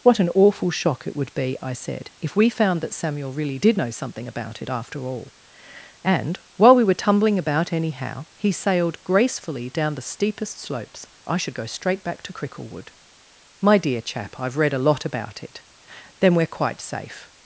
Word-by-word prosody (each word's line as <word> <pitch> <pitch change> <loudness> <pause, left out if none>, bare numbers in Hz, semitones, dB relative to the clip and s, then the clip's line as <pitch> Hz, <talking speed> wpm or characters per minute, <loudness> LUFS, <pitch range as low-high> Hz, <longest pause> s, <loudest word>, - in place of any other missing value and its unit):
"What 245 -2 +7
an 180 -3 +4
awful 195 -2 +5
shock 160 -4 -1
it - - -7
would 140 -3 -4
be," 130 -1 -2
I 130 -1 -6
said, 125 - -8
"if 155 0 -6
we 215 +3 +6
found 210 -8 +1
that 160 - -5
Samuel 145 -4 -4
really 140 -1 -4
did 215 +8 +4
know 190 - -1
something 115 +1 -8
about 115 -2 -9
it - - -8
after 130 +2 -6
all; 130 -3 -8 0.7
and, 180 -1 +1 0.2
while 240 +6 +10
we 245 - +5
were 190 -4 +5
tumbling 205 +2 +3
about 165 +1 0
anyhow, 150 -4 -4
he 205 -1 +1
sailed 175 -4 0
gracefully 180 - 0
down 150 +1 -1
the 130 - -9
steepest 210 +5 -4
slopes. - - -9 0.2
I 165 - -1
should 180 - -4
go 110 - -6
straight 185 - -3
back 175 - -6
to - - -10
Cricklewood." - - -11 0.7
"My 205 +1 +7
dear 135 -9 -2
chap, - - -8
I've 130 +2 -5
read 150 -3 +3
a 130 - -1
lot 150 -3 +3
about - - -6
it." - - -15 0.6
"Then 185 -2 +6
we're 165 -1 +4
quite - - -3
safe." - - -10
165 Hz, 190 wpm, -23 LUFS, 130-195 Hz, 0.7 s, while